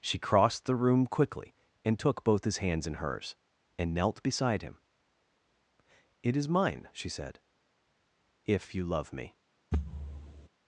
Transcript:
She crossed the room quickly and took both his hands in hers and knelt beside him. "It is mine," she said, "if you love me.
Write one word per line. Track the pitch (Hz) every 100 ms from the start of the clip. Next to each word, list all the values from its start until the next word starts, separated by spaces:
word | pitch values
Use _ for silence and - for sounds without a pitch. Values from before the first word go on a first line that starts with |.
She | - -
crossed | - 104 110 -
the | -
room | 127 123 127
quickly | 127 - 139 - - _ _ _
and | 110 110
took | 151 123
both | - 104 107
his | -
hands | 92 82 78
in | 73
hers | 78 55 - - _ _ _ -
and | 87
knelt | 85 98 -
beside | 139 - 127 101
him. | 67 - _ _ _ _ _ _ _ _ _ _ _ _ _ _
"It | 123 135
is | 147
mine," | 175 175 67 -
she | - 82
said, | - 69 - _ _ _ _ _ _ _ _ _ _
"if | - 98 -
you | 92
love | 85 82 73
me. | 67 60 _ _ _ _ - - - - - - - - _